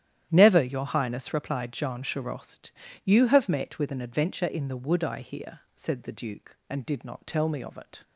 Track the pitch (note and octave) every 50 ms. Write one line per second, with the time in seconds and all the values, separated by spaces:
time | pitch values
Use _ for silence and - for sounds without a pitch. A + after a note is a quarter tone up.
0 | _ _ _ _ _ _ D#3+ E3 G3+ A3 F#3 E3+ B2+ B2+ C#3 C3+ C#3 C#3 - D3+
1 | C3 A#2+ A#2+ B2+ - - - A#2+ - - D3 B2 B2 A#2+ - - D3+ C3+ B2 A#2+
2 | B2+ - - C#3+ A#2+ A#2+ A#2 - - - - - - - _ - - - - -
3 | _ F#3+ G3 A3+ B3+ A3+ C4+ C#4 A3+ - D#3+ C3 - - - - D3+ B2+ C#3 C3
4 | B2 A#2+ - D3+ D3+ E3 - - F3+ - - D#3+ C#3 C3+ C3 B2 B2 C#3 E3+ E3+
5 | D#3 B2+ A#2+ A#2+ A#2+ - C#3 C#3+ - - - - _ _ _ - - - C#3 B2
6 | - - A2 - B2 A2 G#2 - _ - - _ _ _ C#3 C#3 A#2+ - D3 B2
7 | - B2+ A#2+ - _ - - D#3 D#3 D#3+ D3+ C3+ A#2+ - - - - _ - -
8 | - _ _